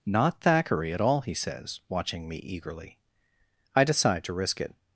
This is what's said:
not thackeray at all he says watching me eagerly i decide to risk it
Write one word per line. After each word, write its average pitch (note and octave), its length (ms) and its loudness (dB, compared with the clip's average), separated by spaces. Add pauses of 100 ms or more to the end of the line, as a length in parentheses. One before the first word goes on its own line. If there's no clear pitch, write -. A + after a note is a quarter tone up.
not A2+ 360 2
thackeray A#2 520 2
at F#2 80 -2
all C3+ 200 2
he G#2+ 120 -8
says - 560 -8
watching E2+ 380 -4
me E2 100 -8
eagerly E2 640 -12 (760)
i C3+ 80 8
decide B2 420 4
to F#2 80 -6
risk F#2 260 -2
it - 160 -6 (200)